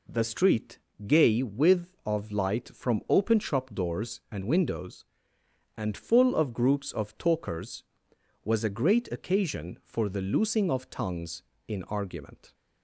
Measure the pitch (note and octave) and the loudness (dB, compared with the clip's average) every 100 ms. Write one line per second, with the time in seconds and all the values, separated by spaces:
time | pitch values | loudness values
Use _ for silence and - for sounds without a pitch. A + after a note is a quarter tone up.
0 | - A#2 A#2 - F#3+ B2 - - _ - | -4 -2 -2 2 4 2 -2 -20 _ -14
1 | G2+ D#3 C3+ A2 B2 G2+ D#3+ F#3 F3 _ | 2 4 6 4 -2 2 4 4 0 _
2 | - G#2+ G#2 G#2 F#2+ A#2 - - B2+ A2 | -2 -2 0 0 2 0 -4 -6 -2 -2
3 | - D#3 - A3+ - C3+ - G#2 F2 E2+ | 2 2 4 0 2 -4 -2 -4 -2 -2
4 | A#2 - _ G#2 F#2+ E3+ C3+ D#2+ F#2 - | -6 -10 _ -6 0 0 0 -4 -8 -14
5 | _ _ _ _ _ _ _ - A2 G#2 | _ _ _ _ _ _ _ -6 -4 -6
6 | - A#3+ B3+ F#3+ C#3+ A2+ B2 C#3+ - G#2+ | 2 4 4 2 -2 0 2 2 -2 -6
7 | G#2 - E3+ E3 - E2 G#2 - _ _ | -6 -2 0 0 -2 -6 -6 -12 _ _
8 | _ _ _ _ G#2 A2 G#2+ G2+ C#3+ A#3 | _ _ _ _ -2 0 0 0 2 2
9 | A#3+ B2 - G3 F#3 F2+ E2+ - _ - | 0 -8 0 0 0 -4 -8 -12 _ -2
10 | G#2 G2 F#2+ C3+ G#3+ A3 F#3+ C3 - - | -2 -2 0 0 2 0 0 -2 -4 -6
11 | G2 F2 E2 - _ _ - G2+ - G#2 | -4 -4 -6 -10 _ _ -6 -6 -4 -4
12 | G2 E2 C#2+ - - _ _ _ | -4 -8 -10 -18 -20 _ _ _